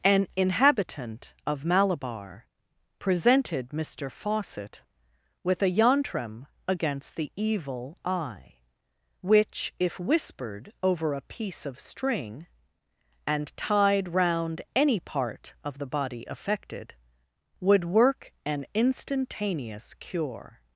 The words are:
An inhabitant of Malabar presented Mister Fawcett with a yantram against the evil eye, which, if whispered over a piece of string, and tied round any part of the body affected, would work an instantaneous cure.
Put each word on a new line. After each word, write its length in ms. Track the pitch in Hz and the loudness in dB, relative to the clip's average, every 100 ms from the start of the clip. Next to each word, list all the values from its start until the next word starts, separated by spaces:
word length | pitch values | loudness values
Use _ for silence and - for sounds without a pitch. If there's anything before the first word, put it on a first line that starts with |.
An 220 | 196 196 196 | 4 2 2
inhabitant 1000 | - 185 180 277 254 - - 120 113 - _ | 0 0 4 4 4 -4 -6 -8 -10 -14 _
of 180 | - 143 | -6 -4
Malabar 840 | 156 180 196 156 127 113 98 92 _ _ _ _ _ _ | 2 4 4 0 -4 -6 -10 -14 _ _ _ _ _ _
presented 720 | 196 180 226 269 - 147 127 | 0 2 4 4 2 -4 -4
Mister 380 | 151 156 - 139 | -6 -6 -6 -10
Fawcett 720 | - 208 214 196 - 101 - _ _ _ _ _ _ | -6 -2 -2 -2 -8 -10 -14 _ _ _ _ _ _
with 180 | 180 185 | -2 2
a 80 | 190 | 2
yantram 760 | 180 226 269 269 147 117 110 139 _ - | 4 4 4 0 -4 -6 -10 -14 _ -4
against 480 | 185 151 139 - | 0 0 -2 -6
the 160 | - 151 | -6 -6
evil 640 | - 220 214 139 127 127 165 | -2 0 0 -2 -6 -6 -6
eye, 520 | 180 185 143 92 - _ _ _ _ _ _ _ | -4 -2 -4 -8 -16 _ _ _ _ _ _ _
which, 540 | 180 214 214 - - _ | 4 6 6 -4 -8 _
if 200 | 180 - | -2 -2
whispered 760 | 180 302 - - 120 101 156 _ | 0 0 0 -8 -8 -6 -12 _
over 320 | 190 170 160 | 0 2 0
a 80 | 139 | -2
piece 460 | _ - 214 - 147 | _ -6 -6 -4 -6
of 120 | 127 | -6
string, 680 | - - 269 214 110 120 170 _ _ _ _ _ _ _ - | -10 -4 -2 -2 -4 -10 -14 _ _ _ _ _ _ _ -2
and 280 | 151 147 | -2 -2
tied 600 | - - 208 202 202 185 | -8 0 4 4 4 0
round 480 | 175 175 170 165 160 - | 2 2 2 -2 -4 -2
any 240 | 262 294 214 | 2 4 2
part 540 | - 143 120 - - - | -2 -2 -2 -4 -14 -8
of 140 | 147 135 | -8 -6
the 80 | |
body 400 | 135 147 139 120 - | -4 -2 -2 -6 -8
affected, 680 | 131 - 208 - 104 - - _ _ _ _ _ _ | -8 -4 -4 -4 -12 -12 -18 _ _ _ _ _ _
would 260 | 185 202 | 4 4
work 480 | 170 196 254 269 - _ | 4 4 4 2 -14 _
an 220 | - 147 139 | -4 -4 -2
instantaneous 1200 | 214 247 - - 269 262 - 208 165 117 107 - | 2 2 0 -2 -2 -2 -2 -2 -2 -4 -8 -12
cure. 680 | - - 170 147 110 - - _ | -14 -6 -2 -2 -4 -12 -20 _